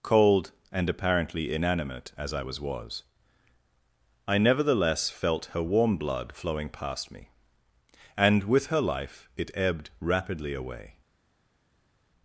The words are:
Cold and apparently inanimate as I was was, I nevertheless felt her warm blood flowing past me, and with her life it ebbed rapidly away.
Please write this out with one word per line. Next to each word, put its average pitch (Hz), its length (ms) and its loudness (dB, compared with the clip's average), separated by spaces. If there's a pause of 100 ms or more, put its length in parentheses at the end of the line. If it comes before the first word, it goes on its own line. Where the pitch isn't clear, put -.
Cold 104 480 6 (200)
and 90 180 0
apparently 85 640 -2
inanimate 78 640 -2
as 73 160 -6
I 71 80 -4
was 65 180 -10
was, 65 440 -8 (1200)
I 101 120 2
nevertheless 113 720 4
felt - 420 -2
her 85 100 -2
warm 104 360 2
blood 65 340 -6
flowing 76 400 -6
past - 400 -10
me, 50 200 -20 (840)
and 101 300 4
with 123 220 2
her 156 160 0
life 69 560 -6
it 82 160 -4
ebbed 87 340 -2 (140)
rapidly 82 500 -2
away. 62 440 -10 (1300)